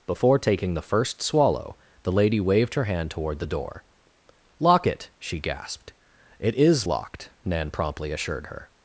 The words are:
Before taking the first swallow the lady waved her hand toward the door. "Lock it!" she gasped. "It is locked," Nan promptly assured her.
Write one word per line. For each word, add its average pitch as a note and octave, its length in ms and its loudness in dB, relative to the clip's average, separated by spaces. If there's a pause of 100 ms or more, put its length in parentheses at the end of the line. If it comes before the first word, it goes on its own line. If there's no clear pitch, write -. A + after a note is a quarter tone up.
Before B2+ 320 4
taking F#2+ 340 0
the D#2+ 80 -2
first - 400 -2
swallow B2+ 560 0 (260)
the F#2 80 0
lady G#2 280 4
waved G2+ 340 2
her C3+ 120 0
hand E2+ 260 -2
toward D#2 260 -4
the D#2 80 -6
door. D2+ 380 -6 (760)
"Lock E3+ 280 4
it!" - 320 -4
she - 220 -8
gasped. - 520 -8 (460)
"It - 160 0
is C#3 320 4
locked," - 460 -4 (120)
Nan E2 280 -2
promptly D2+ 420 -4
assured D2 360 -6
her. - 220 -16 (140)